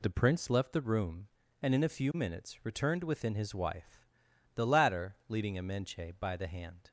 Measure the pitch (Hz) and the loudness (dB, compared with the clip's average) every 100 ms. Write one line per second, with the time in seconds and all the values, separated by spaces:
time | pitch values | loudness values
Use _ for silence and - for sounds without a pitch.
0 | 104 - 120 165 - 123 131 160 123 110 | 0 4 4 4 4 2 2 -2 2 2
1 | 90 82 101 _ _ _ 135 131 156 - | 0 -6 -14 _ _ _ 2 2 2 0
2 | 135 170 101 82 - - 113 - 139 175 | -2 0 -4 -4 -12 -10 -8 -2 0 0
3 | 170 151 113 104 104 98 87 87 - - | -2 -2 -2 -2 -4 -2 -4 -4 -14 -20
4 | _ _ _ _ _ - 117 147 139 90 | _ _ _ _ _ -2 4 6 4 2
5 | 92 - - 110 104 95 92 98 95 - | -6 -10 -6 -2 -2 -2 -4 -4 -6 -8
6 | 85 87 98 90 92 90 85 87 - | -10 -6 -6 -4 -6 -8 -10 -14 -20